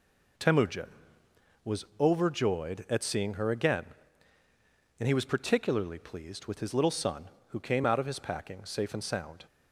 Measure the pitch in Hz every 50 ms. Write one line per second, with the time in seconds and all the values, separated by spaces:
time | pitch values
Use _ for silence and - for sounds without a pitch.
0 | _ _ _ _ _ _ _ _ - 160 160 147 117 95 - 92 82 - - -
1 | - - - _ _ _ _ _ _ _ _ _ _ 110 107 101 - - - -
2 | 143 156 170 165 175 170 143 - 131 107 92 82 78 80 95 101 - - 120 110
3 | - - - 107 98 101 101 92 107 110 117 117 160 160 123 87 - - - -
4 | - _ _ _ _ _ _ _ _ _ _ _ _ _ _ _ _ _ _ _
5 | 117 131 139 131 - - - 131 - - 233 240 - - 139 107 95 85 82 82
6 | - - - 87 80 82 98 - - - 104 - 113 104 - 127 147 165 160 -
7 | - 98 78 73 85 98 - - _ _ - 107 - - 127 127 135 120 113 123
8 | 139 139 135 - - - 90 78 - - 95 95 101 - - - 104 - - 107
9 | 98 - 110 98 80 76 80 87 - _ _ _ _ _